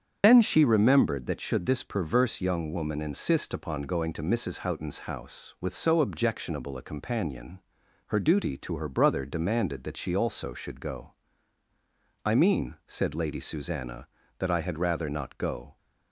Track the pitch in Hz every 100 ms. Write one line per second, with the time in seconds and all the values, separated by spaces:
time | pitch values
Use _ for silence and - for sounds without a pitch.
0 | _ _ 208 247 - 160 135 107 113 139
1 | 90 71 64 90 - 110 87 131 - 101
2 | 80 117 127 - 90 87 80 85 76 76
3 | 76 73 - 165 - 87 - 73 71 85
4 | 82 80 80 117 - 85 92 80 78 -
5 | - 67 64 - - _ 92 - 165 165
6 | 120 76 113 - - 76 65 67 - 76
7 | - 117 85 62 62 92 _ _ _ _
8 | _ 107 95 196 82 67 - 80 76 69
9 | 143 80 67 80 85 117 92 69 67 -
10 | - 92 113 - 65 60 - 69 76 64
11 | 58 _ _ _ _ _ _ _ _ _
12 | _ _ 107 113 185 139 64 - _ -
13 | 90 78 80 71 - 78 73 78 62 60
14 | 64 _ _ _ 90 87 82 80 87 80
15 | 76 73 69 - 85 64 64 _ _ _
16 | _